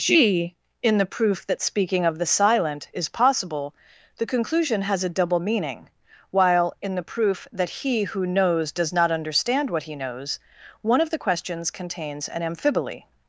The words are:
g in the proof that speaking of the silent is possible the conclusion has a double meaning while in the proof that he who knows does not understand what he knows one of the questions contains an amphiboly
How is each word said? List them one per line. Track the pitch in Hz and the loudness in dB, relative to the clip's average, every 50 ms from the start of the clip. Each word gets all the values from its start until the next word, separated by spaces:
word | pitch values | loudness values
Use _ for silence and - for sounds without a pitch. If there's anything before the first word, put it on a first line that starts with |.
| - | 2
g | - 349 339 254 208 190 175 170 175 _ _ _ _ _ _ | 4 4 6 6 4 4 2 -2 -4 _ _ _ _ _ _
in | - 226 214 | 0 2 2
the | 202 196 | 2 0
proof | 196 - - 233 208 196 - - | -2 0 0 0 0 0 -2 -2
that | - 185 - | -6 -4 -2
speaking | - - _ 208 190 175 190 180 175 | -4 -4 _ -2 -2 0 0 0 0
of | 170 160 | 0 0
the | 160 170 | 0 -2
silent | - - - 202 208 233 220 175 151 147 147 - - - | -2 2 2 4 4 4 2 0 -2 -4 -6 -12 -10 -8
is | 180 165 - | -8 -8 -6
possible | - - 240 262 269 - - 165 156 147 143 147 _ _ _ _ - _ _ _ _ | 0 2 2 2 2 2 -4 -4 -4 -6 -6 -6 _ _ _ _ -20 _ _ _ _
the | - 233 | -6 -4
conclusion | 214 254 240 226 - 311 339 330 262 226 202 | -2 0 -2 0 0 0 0 2 2 0 0
has | 196 190 202 180 185 | 0 0 0 0 0
a | 180 | -2
double | 165 190 175 165 175 170 | 0 0 0 2 2 0
meaning | 175 196 233 220 165 143 117 90 85 - _ _ _ _ - - _ _ | 0 0 0 0 -2 -4 -6 -10 -14 -20 _ _ _ _ -20 -20 _ _
while | - 196 185 180 175 175 175 175 - _ | 2 4 4 6 6 4 2 0 -2 _
in | - 196 185 | -6 -4 -4
the | 185 | -4
proof | 175 - - 233 226 202 190 - - - | -6 -6 -2 0 2 2 0 -2 -8 -12
that | - 185 180 | -4 -2 -2
he | 175 - - - 277 254 220 208 | -2 -4 -6 -2 0 0 0 0
who | - - 196 185 | -2 -2 -2 -2
knows | 180 180 196 190 180 170 165 160 147 | 0 2 2 4 4 2 2 0 -2
does | - - 170 160 175 | -2 -2 -2 0 2
not | 175 170 165 | 2 2 4
understand | 165 160 156 156 147 - - 240 254 277 294 240 | 2 0 -2 -2 -2 -2 0 0 0 0 0 0
what | 175 160 - | -2 -4 -4
he | 160 151 | -6 -8
knows | 139 135 127 123 127 139 139 - - _ _ _ - - - - _ | -6 -6 -6 -6 -8 -8 -8 -10 -10 _ _ _ -20 -20 -20 -20 _
one | - 214 240 277 | 0 2 4 4
of | 330 311 | 4 0
the | - | -2
questions | - - 208 175 170 - - 170 170 170 - | -4 0 -2 -2 -2 -2 -6 -6 -4 -6 -8
contains | - - 180 175 - - 160 147 143 147 147 - | -6 -6 -8 -8 -6 -6 -6 -6 -6 -8 -8 -6
an | - 175 | -6 -4
amphiboly | 170 165 170 - - 294 247 180 139 120 82 - - _ _ _ _ | -4 -4 -4 0 0 0 0 0 -2 -2 -8 -10 -14 _ _ _ _